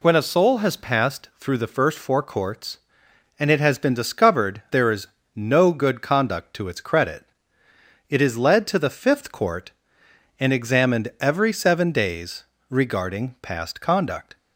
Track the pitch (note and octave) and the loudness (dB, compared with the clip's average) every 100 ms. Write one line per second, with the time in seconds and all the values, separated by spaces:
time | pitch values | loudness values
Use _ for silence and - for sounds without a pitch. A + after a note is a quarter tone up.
0 | E3+ E3 C3 F3 G#3 B3 G3+ - - A#2 | 4 2 2 2 2 2 -2 -4 -2 0
1 | B2+ - - _ - B2+ A2+ - C#3+ D3+ | 0 -2 -20 _ -4 -2 -2 0 -2 -2
2 | - C3+ C#3+ - F#2+ A2+ - - _ _ | -2 -2 -2 -6 -6 -8 -14 -16 _ _
3 | _ _ _ _ D3 D3 D3 C3 C#3+ B2 | _ _ _ _ 2 4 4 2 0 -2
4 | A#2 - A3+ D#3+ G2 G2+ _ C3 A#2+ G#2 | -4 4 4 4 -2 -4 _ 2 2 0
5 | - _ _ A2 G#2 D3 F#3 D3+ C#3 B2 | -6 _ _ -8 2 4 4 2 -2 -2
6 | - C#3 B2+ E2+ _ - F#2+ F2 - D#3+ | 0 0 2 -4 _ -10 -10 -10 -2 0
7 | G#2+ C#2 _ _ _ _ _ _ _ _ | 0 -6 _ _ _ _ _ _ _ _
8 | _ C#3+ C#3 A2+ C3 G#3 G#3+ F#3 C#3+ - | _ 0 0 2 2 2 2 -2 -2 0
9 | B3+ C#4+ - - F#2+ F2 - _ _ _ | 0 0 -4 -6 -6 -6 -12 _ _ _
10 | _ _ _ _ C3 C3 A2 B2+ B2+ A#2+ | _ _ _ _ -2 -2 0 2 2 0
11 | G#2+ _ C#3+ D#3+ A3 G3+ F3+ E3+ F3 C#3+ | -4 _ -2 0 -2 0 0 2 0 0
12 | G2 E2+ F2 - _ _ _ C3 B2 G2+ | -2 -4 -10 -14 _ _ _ -2 0 -2
13 | F#2 G2 B2+ - - E2+ E2 - - F#3 | -4 -6 -8 -10 -10 -8 -8 -6 -2 0
14 | D#3+ E2+ - - _ | -2 -8 -12 -20 _